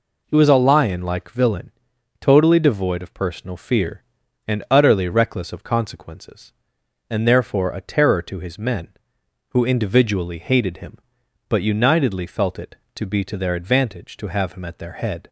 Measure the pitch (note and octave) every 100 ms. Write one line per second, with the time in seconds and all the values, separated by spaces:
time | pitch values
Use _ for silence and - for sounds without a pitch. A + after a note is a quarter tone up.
0 | _ _ _ D3+ D3 C3 B2+ D3+ A#2 F2+
1 | F2+ F2+ - A#2 B2 F#2+ - _ _ _
2 | _ _ - C#3 D#3+ E3+ D3+ G2+ F#2 F2+
3 | F2+ - F#2+ - F#2 F2+ - A#2+ F2 -
4 | _ _ _ _ - G#2 - C3+ C#3+ G2+
5 | F2+ G#2 A2+ G2+ F2 - - A#2 A2 -
6 | - E2 - - - _ _ _ _ _
7 | _ A2 A2+ B2+ A#2+ G2+ F#2 F#2 - -
8 | D3 F#2 - F2+ F2 E2 A2+ A2 - _
9 | _ _ _ _ _ B2 A#2+ B2+ G#2 A#2+
10 | A2+ G2 F2 E2+ - C3 G#2 E2+ F2 -
11 | _ _ _ _ _ G#2+ G#2 G#2+ B2 E3
12 | C3 F#2+ F2 - F#2+ - - - _ -
13 | G2 G2+ F#2+ G2 F#2 F2 F2+ C3 B2+ F2+
14 | - - F#2 G2+ F#2+ - F2 - E2+ -
15 | A2 E2+ -